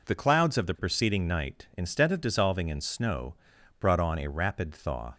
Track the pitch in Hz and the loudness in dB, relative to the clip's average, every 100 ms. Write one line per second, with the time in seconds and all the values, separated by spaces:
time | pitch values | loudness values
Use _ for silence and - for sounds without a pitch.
0 | - 101 139 156 165 131 87 87 92 - | -4 0 4 4 4 2 -2 -2 -2 0
1 | 113 98 85 87 69 - - - 87 - | 2 2 0 0 -2 -8 -16 -8 -6 0
2 | 156 185 120 107 98 92 85 71 - - | 2 2 -2 2 2 2 -2 -4 -6 -2
3 | 117 71 62 - _ _ - _ 98 87 | -2 -2 -6 -12 _ _ -20 _ 2 4
4 | 85 80 71 76 95 - 82 76 80 62 | 2 0 -4 -2 -2 -2 -8 -6 -6 -6
5 | 58 | -6